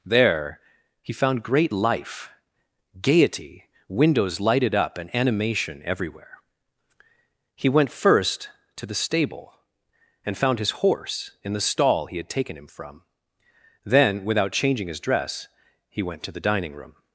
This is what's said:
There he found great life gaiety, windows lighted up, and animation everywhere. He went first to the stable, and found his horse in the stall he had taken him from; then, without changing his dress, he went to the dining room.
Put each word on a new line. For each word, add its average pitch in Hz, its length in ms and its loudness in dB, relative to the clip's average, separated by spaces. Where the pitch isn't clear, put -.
There 92 540 4
he - 100 -8
found 131 300 0
great 143 320 0
life 101 580 -2
gaiety, 123 640 2
windows 104 520 2
lighted 113 340 2
up, 90 240 0
and 85 180 -10
animation 110 680 -2
everywhere. 85 560 -8
He 135 140 0
went 143 220 4
first - 580 2
to - 100 -10
the 104 80 -8
stable, - 600 -4
and 101 120 -4
found 131 220 0
his 104 120 -2
horse - 600 -2
in 101 100 -4
the 104 80 -4
stall 98 460 0
he 85 120 -8
had 82 100 -8
taken 110 300 -4
him 73 100 -18
from; 71 360 -16
then, 104 400 4
without 101 280 0
changing 123 360 0
his 82 120 -8
dress, 92 480 -4
he - 140 -6
went 85 220 -6
to - 80 -10
the 85 80 -10
dining 95 340 -2
room. 71 220 -16